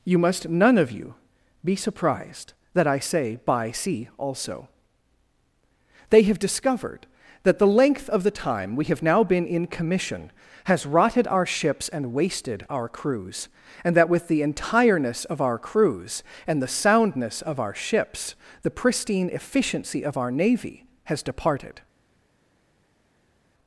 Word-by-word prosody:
You 180 -1 +3
must 175 0 +1
none 205 +9 +6
of 155 -9 +3
you 105 - -13 0.5
be 185 +4 0
surprised 195 +1 -4 0.2
that 175 -3 +3
I 140 -1 +2
say 125 -8 -2
by 115 -2 0
sea 125 - -5
also. 140 0 -7 1.4
They 220 0 +9
have 210 -3 +1
discovered 220 +6 -2 0.4
that 185 -2 +4
the 205 - +7
length 265 +6 +4
of 210 -3 0
the 210 - +3
time 105 - -5
we 155 - -1
have 165 -1 -2
now 165 +8 +5
been 180 -5 +1
in 170 +1 -2
commission 175 +2 -4 0.3
has 185 -5 +2
rotted 220 - +4
our 185 -1 +2
ships 155 -5 -1
and 140 -7 -7
wasted 175 +7 -3
our 115 - -4
crews, 115 -6 -7 0.4
and 175 -1 +1
that 170 -1 +7
with 170 -1 +1
the 155 -3 +1
entireness 150 - +2
of 165 -3 -6
our 125 -3 0
crews 215 - 0 0.2
and 160 -5 -1
the 130 - -3
soundness 190 - +2
of 155 -5 -6
our 105 -6 -4
ships - - -3 0.3
the - - -1
pristine 220 -7 0
efficiency 270 - -3
of 145 -1 -5
our 125 -1 -2
navy 220 - -1 0.2
has - - -3
departed. - - -4
175 Hz, 145 wpm, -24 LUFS, 140-205 Hz, 1.4 s, They